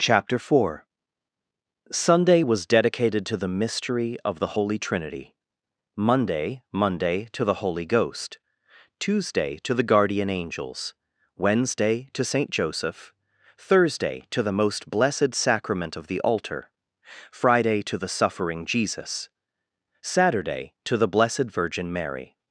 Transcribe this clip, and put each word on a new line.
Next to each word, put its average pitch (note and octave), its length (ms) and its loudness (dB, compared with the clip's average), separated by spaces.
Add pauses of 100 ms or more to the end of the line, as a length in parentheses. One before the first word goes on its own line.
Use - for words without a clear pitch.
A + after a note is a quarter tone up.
Chapter A2+ 380 2
four G2+ 480 0 (1040)
Sunday F3 500 4
was A2+ 260 2
dedicated A2 600 2
to G#2+ 100 -4
the F#2 120 -4
mystery A#2 760 -4
of F#2 140 -4
the - 160 -2
Holy G#2 240 0
Trinity, D#2 580 -6 (640)
Monday G#2+ 640 0 (100)
Monday F#2+ 640 0
to A#2 140 -2
the G2+ 180 0
Holy E2+ 220 -4
Ghost, G#2 500 -2 (600)
Tuesday F#2+ 640 -2
to C3 100 -4
the A#2+ 100 2
Guardian G#2 460 2
Angels, D#2+ 640 -8 (420)
Wednesday A2+ 800 0
to C3 120 -4
Saint - 260 -2
Joseph, - 640 -4 (420)
Thursday C3+ 720 2
to B2 140 -2
the G2+ 100 0
Most G#2 380 0
Blessed C3 440 2
Sacrament G2 640 -2
of D#2+ 120 -12
the F2+ 120 -2
Altar, G2 500 -2 (600)
Friday A2+ 500 2
to G2+ 160 -6
the F#2 120 -6
Suffering E2+ 580 -2
Jesus, - 640 -4 (720)
Saturday F2 720 0 (100)
to A#2 140 0
the G#2+ 100 4
Blessed A2+ 420 2
Virgin F2 400 -4
Mary. C#2 460 -6 (140)